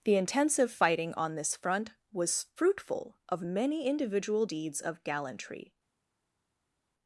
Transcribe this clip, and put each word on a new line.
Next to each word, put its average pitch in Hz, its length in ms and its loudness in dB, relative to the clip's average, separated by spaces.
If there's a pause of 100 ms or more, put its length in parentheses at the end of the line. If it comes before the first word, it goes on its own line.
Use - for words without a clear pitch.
The 208 120 6
intensive 247 560 4
fighting 165 420 2
on 160 220 -2
this 151 200 -4
front 196 360 -2 (200)
was 175 440 -2
fruitful - 640 0 (120)
of 180 120 0
many 247 460 -2
individual 214 580 0
deeds 160 380 -4
of 160 220 -6
gallantry. 143 720 -8 (1300)